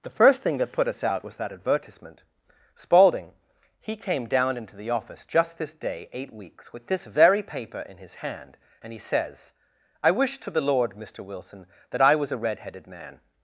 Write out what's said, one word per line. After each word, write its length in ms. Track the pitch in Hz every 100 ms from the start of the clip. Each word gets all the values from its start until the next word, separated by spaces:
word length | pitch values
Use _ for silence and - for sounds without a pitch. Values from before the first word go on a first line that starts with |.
"The 200 | - -
first 180 | 240 262
thing 160 | 175 135
that 140 | 120
put 160 | - 120
us 160 | -
out 200 | 113 95
was 140 | 104 -
that 140 | 104
advertisement. 720 | 95 120 143 - - 85 80 _ _ _ _ _
Spaulding, 600 | - - 175 190 117 85 _ _ _ _ _
he 160 | - 214
came 300 | - 151 113
down 280 | 127 131 127
into 220 | 107 101
the 120 | 110
office 360 | 117 107 95 -
just 320 | 160 160 -
this 160 | 151
day 340 | - 107 85 90
eight 180 | 127 131
weeks, 400 | 110 87 - -
with 160 | 120 -
this 160 | 185
very 400 | - 110 170 202
paper 380 | 202 143 113 101
in 160 | - 92
his 180 | 92 -
hand, 420 | 147 95 69 - _ _
and 120 | 113
he 60 | 113
says: 520 | - 139 80 71 - _ _ _ _ _
"'I 100 | 160
wish 260 | 196 269 -
to 120 | -
the 120 | 156
Lord, 340 | 139 135 120 104
Mister 260 | 107 -
Wilson, 460 | 98 95 - 98 92 _ _
that 120 | 131
I 140 | 135 151
was 160 | 143
a 60 | 127
red 220 | 113 107
headed 280 | 101 90 92
man. 320 | 90 139 - _ _